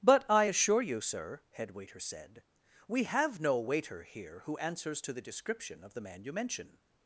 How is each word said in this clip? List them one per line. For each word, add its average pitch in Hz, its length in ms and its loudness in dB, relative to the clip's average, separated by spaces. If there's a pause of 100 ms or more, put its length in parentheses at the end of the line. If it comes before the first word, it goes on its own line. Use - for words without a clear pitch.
"But 247 260 8
I 214 160 8
assure 208 400 4
you, 123 180 -2
sir," 98 500 -6
head 107 220 -8
waiter 98 260 -14
said, 90 440 -12 (440)
"we 240 180 0
have 254 360 0
no 143 180 4
waiter 117 460 -2
here 85 400 -12
who 151 140 -4
answers 156 440 -6
to 139 120 -8
the 120 80 -6
description - 640 -8
of 101 120 -16
the 120 60 -6
man 95 220 -12
you 135 100 -8
mention. 220 440 -6 (300)